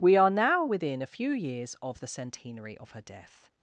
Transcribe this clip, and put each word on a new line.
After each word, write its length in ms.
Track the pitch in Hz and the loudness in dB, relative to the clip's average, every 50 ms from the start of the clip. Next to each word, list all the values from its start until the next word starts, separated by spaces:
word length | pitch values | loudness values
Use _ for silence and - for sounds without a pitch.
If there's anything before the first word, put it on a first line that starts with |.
We 160 | 175 180 190 | 8 8 8
are 140 | 190 190 190 | 8 6 6
now 340 | 190 202 226 269 349 359 330 | 4 2 2 2 2 2 0
within 380 | 277 214 180 170 143 135 131 | -2 -2 -2 -2 -4 -4 -4
a 40 | 131 | -6
few 260 | - - - 233 277 | -8 -6 -6 -4 -4
years 440 | 294 247 175 135 123 120 120 123 - _ | -2 -2 -4 -6 -6 -6 -8 -10 -12 _
of 180 | - 131 120 - | -10 -10 -10 -10
the 80 | - | -12
centenary 720 | 120 - - 127 127 - - _ 120 117 113 107 110 104 | -12 -10 -10 -10 -10 -12 -14 _ -14 -14 -12 -14 -14 -14
of 140 | - 113 - | -16 -18 -18
her 100 | - 113 | -18 -18
death. 480 | 104 - 98 98 - _ _ _ _ _ _ _ | -18 -16 -18 -18 -20 _ _ _ _ _ _ _